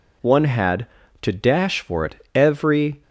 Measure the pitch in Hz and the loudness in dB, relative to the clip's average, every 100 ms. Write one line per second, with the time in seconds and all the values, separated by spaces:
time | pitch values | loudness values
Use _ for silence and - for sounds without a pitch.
0 | _ _ 120 139 151 120 92 92 120 _ | _ _ 2 2 2 0 0 -2 -6 _
1 | _ _ - 95 123 156 190 - - 85 | _ _ -6 -2 0 0 -2 -6 -6 -6
2 | 78 - _ 127 147 147 156 147 147 143 | -6 -8 _ 2 2 2 -2 0 -2 -6
3 | _ | _